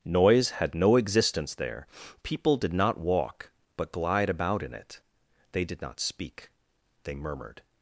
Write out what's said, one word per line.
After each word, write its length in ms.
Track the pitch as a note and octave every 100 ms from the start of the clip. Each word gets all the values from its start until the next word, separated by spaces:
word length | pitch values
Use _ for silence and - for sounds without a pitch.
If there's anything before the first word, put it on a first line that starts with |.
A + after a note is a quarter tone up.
Noise 480 | F2 F2+ F#2+ B2 B2
had 240 | - D#2
no 220 | E2 G2
existence 600 | B2 G2+ G#2 A2 - C#2+
there; 320 | - B1+ A1+ - - - -
people 340 | - D#3 D#3 C#3
did 160 | F#2
not 240 | F2 G#2 -
walk, 520 | F2+ F2+ B1+ - - _ _ -
but 140 | E2
glide 380 | F2+ E2+ G2 G2
about 340 | E2+ F2 G2+
in 100 | C#2
it; 280 | A1+ - - _ _ _ _ _
they 120 | F#2
did 180 | F2 F2+
not 180 | C2 -
speak, 500 | - - D#2+ - - _ _ _ _ _
they 100 | -
murmured. 480 | C#2 D2+ C#2 A1 - _ _